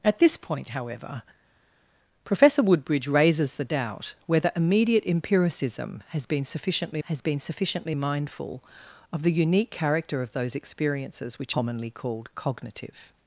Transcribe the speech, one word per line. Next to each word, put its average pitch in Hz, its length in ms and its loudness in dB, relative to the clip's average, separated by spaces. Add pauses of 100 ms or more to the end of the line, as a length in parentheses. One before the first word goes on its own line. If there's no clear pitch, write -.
At - 160 2
this 339 160 6
point, 135 340 -6
however, 117 520 -8 (1040)
Professor 277 380 6
Woodbridge 151 440 4
raises 147 480 4
the 139 100 -6
doubt 123 500 -6 (100)
whether 165 320 2
immediate 208 480 4
empiricism 165 1040 0
has 151 160 -6
been 139 200 -2
sufficiently 160 600 -4
has 156 160 -4
been 147 200 -2
sufficiently 165 560 -4
mindful 143 680 -4 (480)
of 147 120 -6
the 170 100 4
unique 170 380 2
character 151 500 -2
of 123 120 -6
those 123 220 -4
experiences 139 840 -6
which - 160 -8
commonly 117 340 -2
called 113 460 -8
cognitive. - 760 -8 (140)